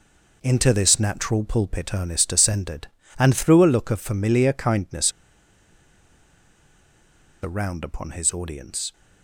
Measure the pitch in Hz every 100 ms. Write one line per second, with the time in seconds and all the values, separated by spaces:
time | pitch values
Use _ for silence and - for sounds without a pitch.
0 | _ _ _ _ 127 127 131 104 92 -
1 | 104 - - 107 107 117 98 - 82 98
2 | 87 80 - 87 - 101 87 76 - _
3 | _ - 131 120 - 165 180 117 - 113
4 | - 101 104 120 131 135 120 110 87 82
5 | - - _ _ _ _ _ _ _ _
6 | _ _ _ _ _ _ _ _ _ _
7 | _ _ _ _ 95 95 98 87 73 -
8 | 80 87 82 87 87 71 - - - _
9 | _ _